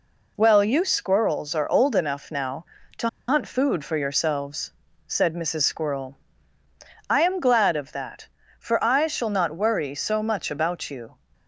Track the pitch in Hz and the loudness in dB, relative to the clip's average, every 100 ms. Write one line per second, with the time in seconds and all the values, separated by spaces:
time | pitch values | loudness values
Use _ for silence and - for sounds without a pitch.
0 | _ _ _ - 220 208 208 277 381 - | _ _ _ 2 6 6 4 2 0 -2
1 | - 196 214 151 147 160 147 196 277 220 | 0 2 2 0 -2 -2 2 4 4 2
2 | 156 143 - 147 131 139 - - - - | 0 -4 -6 -4 -4 -6 -12 -20 -20 -6
3 | 233 _ - 285 208 - 277 180 - 156 | -6 _ -2 -2 0 0 2 0 -2 -2
4 | 139 143 156 147 143 147 - _ _ _ | -2 0 0 -2 -4 -8 -12 _ _ _
5 | _ - 180 165 160 156 - - 151 139 | _ 0 0 0 -6 -2 -4 -2 -4 -4
6 | 131 139 _ _ _ _ _ _ - - | -6 -14 _ _ _ _ _ _ -20 -20
7 | _ 247 349 370 269 240 196 156 135 143 | _ 0 2 2 2 4 4 0 -4 -8
8 | 127 - - _ _ _ - 233 220 269 | -8 -12 -20 _ _ _ -2 0 2 2
9 | 311 - 226 202 170 165 214 208 143 143 | 0 -2 -2 0 0 0 0 0 -2 -6
10 | - 214 220 208 - 147 165 180 - 135 | -2 -2 -2 -4 -4 -2 -2 -2 -8 -10
11 | 113 _ _ _ | -12 _ _ _